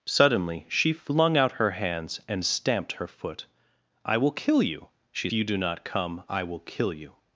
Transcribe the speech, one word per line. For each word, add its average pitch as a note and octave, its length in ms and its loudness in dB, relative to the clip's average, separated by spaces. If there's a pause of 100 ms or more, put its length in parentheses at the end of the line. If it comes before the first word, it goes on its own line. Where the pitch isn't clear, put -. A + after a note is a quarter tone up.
Suddenly F#2 600 4
she - 260 0
flung D#3+ 440 2
out C3 240 2
her G#2+ 120 2
hands F2 540 -4
and F#2+ 200 -4
stamped - 480 -2
her F2 140 -6
foot. - 360 -10 (640)
"I A2 100 2
will C#3 160 2
kill D4 300 2
you," D#2+ 260 -4 (240)
she - 200 -6
you A2 120 0
do G2+ 140 0
not F2 260 -2
come F2+ 440 -4
I G2 160 -4
will F2 160 -8
kill G2+ 340 -4
you!" D2+ 220 -14 (200)